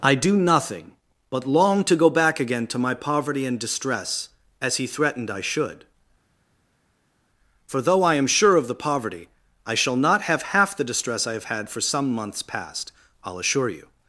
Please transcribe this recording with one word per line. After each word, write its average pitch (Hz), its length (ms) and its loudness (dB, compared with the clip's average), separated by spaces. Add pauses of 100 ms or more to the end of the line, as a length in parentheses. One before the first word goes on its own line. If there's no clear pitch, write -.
I 139 120 6
do 160 200 4
nothing 165 580 2 (360)
but 127 180 -4
long 190 380 4
to 185 100 6
go 160 140 6
back 156 300 2
again 120 280 -2
to - 120 -6
my 123 140 0
poverty 143 520 -2
and 123 140 -4
distress, 113 720 -6 (320)
as 131 160 -2
he 131 100 -4
threatened 127 420 -2
I 98 120 -6
should; 92 440 -6 (1800)
for 135 160 -2
though 180 220 4
I 165 120 4
am 139 120 2
sure 196 300 4
of 131 100 2
the 117 80 -6
poverty, 110 540 -4 (360)
I 117 100 -4
shall 127 220 0
not 170 260 2
have 156 200 0
half - 340 0
the 143 80 -2
distress 120 420 -4
I 113 60 -4
have 110 120 -8
had 107 240 -6
for 113 120 -8
some 139 320 -2
months 107 300 -6
past, - 500 -10 (300)
I'll 90 160 -10
assure 123 300 -2
you. 78 180 -10 (220)